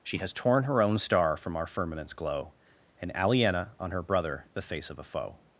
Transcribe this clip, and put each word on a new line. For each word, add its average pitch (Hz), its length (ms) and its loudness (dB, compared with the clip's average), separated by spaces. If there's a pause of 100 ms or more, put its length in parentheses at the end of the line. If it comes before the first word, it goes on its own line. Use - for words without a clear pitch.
She - 140 -4
has 95 160 -4
torn 127 300 4
her 131 180 2
own 107 160 4
star 85 400 4
from 85 180 -8
our 82 120 -4
firmament's 80 460 -6
glow, 73 400 -6 (480)
And 90 140 -6
aliena 98 640 2
on 92 120 -6
her 92 120 -4
brother 82 500 0
the - 80 -6
face 76 300 -8
of 71 80 -12
a 71 60 -14
foe. 57 320 -8 (240)